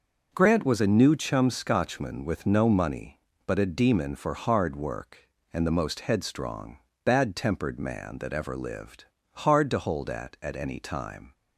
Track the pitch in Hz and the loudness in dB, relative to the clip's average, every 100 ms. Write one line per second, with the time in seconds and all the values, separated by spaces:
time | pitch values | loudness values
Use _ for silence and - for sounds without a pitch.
0 | _ _ _ - 190 226 135 110 101 104 | _ _ _ 4 4 6 2 2 4 8
1 | 135 156 - 139 127 - - 107 82 - | 6 6 0 2 2 0 -2 0 -2 -6
2 | 65 62 69 82 - 107 113 98 82 64 | -8 -6 -6 -2 2 4 6 4 2 -4
3 | 53 _ _ _ - 95 98 80 123 104 | -12 _ _ _ -2 0 0 2 2 4
4 | 71 71 - 71 - 113 85 69 73 53 | 0 -6 -6 -6 0 2 0 -4 -6 -8
5 | - - _ _ _ 82 82 85 78 - | -12 -20 _ _ _ -2 2 2 0 -4
6 | - 110 - - 62 55 55 60 _ _ | -2 -2 -2 -8 -8 -8 -12 -18 _ _
7 | - 127 127 - 113 90 76 62 65 55 | 0 2 2 -2 -2 -2 -4 -4 -8 -8
8 | 50 64 64 73 71 65 62 53 53 - | -12 -10 -6 -6 -6 -8 -8 -10 -12 -14
9 | - _ _ - 156 151 143 98 98 78 | -14 _ _ -4 2 2 2 -2 -2 -4
10 | 67 58 64 - 76 69 69 62 - 73 | -4 -8 -10 -10 -10 -6 -8 -8 -8 -8
11 | 53 50 64 _ _ | -8 -12 -20 _ _